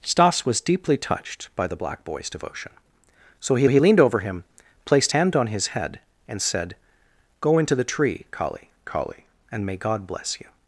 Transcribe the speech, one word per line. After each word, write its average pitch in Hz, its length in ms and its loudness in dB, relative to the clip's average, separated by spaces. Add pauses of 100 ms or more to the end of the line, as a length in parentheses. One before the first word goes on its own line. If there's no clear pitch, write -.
Stas - 420 2
was 120 160 0
deeply 175 360 0
touched - 580 -8
by 92 120 -4
the - 80 -6
black 78 280 -8
boy's 76 260 -10
devotion, - 420 -12 (680)
so - 160 0
he 135 120 4
he 135 120 8
leaned 185 220 8
over 117 200 6
him, 92 240 -8 (400)
placed - 280 2
hand 165 260 2
on 123 120 2
his 107 200 -4
head, - 320 -8 (280)
and 107 140 -8
said: 90 340 -4 (640)
"Go 156 160 2
into 147 160 2
the 123 140 0
tree, - 420 -2
Kali - 400 -6 (140)
Kali - 420 -6 (240)
and 104 160 -6
may 95 100 -6
God 104 300 -4
bless - 340 -10
you!" - 60 -18 (220)